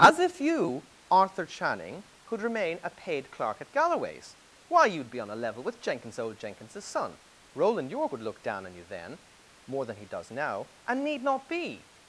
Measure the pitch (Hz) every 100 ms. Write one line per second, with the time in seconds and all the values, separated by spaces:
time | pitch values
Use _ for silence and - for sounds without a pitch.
0 | - 320 359 - 294 320 151 127 - -
1 | - 185 190 - 156 - 165 104 85 151
2 | 208 - - 220 233 226 175 170 175 -
3 | - 147 127 - 120 104 143 277 330 294
4 | 101 71 - - - - - 339 269 165
5 | 120 120 104 110 117 110 160 240 - 131
6 | 117 104 113 104 107 98 110 202 - 311
7 | 123 76 - - - 131 185 220 135 240
8 | 311 123 110 - 120 98 92 90 87 92
9 | 87 160 - - - - - 135 120 104
10 | 101 95 85 120 147 101 127 - - 262
11 | 285 294 269 269 269 339 285 101 - -